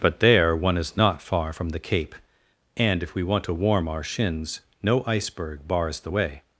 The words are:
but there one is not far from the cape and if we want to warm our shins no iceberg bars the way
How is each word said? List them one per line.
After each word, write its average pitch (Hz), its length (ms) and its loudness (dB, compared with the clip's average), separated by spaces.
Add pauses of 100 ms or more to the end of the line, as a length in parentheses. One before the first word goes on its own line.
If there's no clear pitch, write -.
but 87 180 0
there 90 360 6
one 90 220 2
is 80 200 -4
not 101 240 2
far 80 320 -2
from 82 200 -6
the 80 100 -6
cape 82 340 -4 (640)
and 98 260 2
if 85 140 -8
we 92 80 -2
want 98 200 0
to 90 80 -4
warm 90 360 2
our 78 160 -4
shins 80 560 -4 (200)
no 120 240 2
iceberg 80 640 -6
bars 85 320 -2
the 82 140 -10
way 82 320 -2 (180)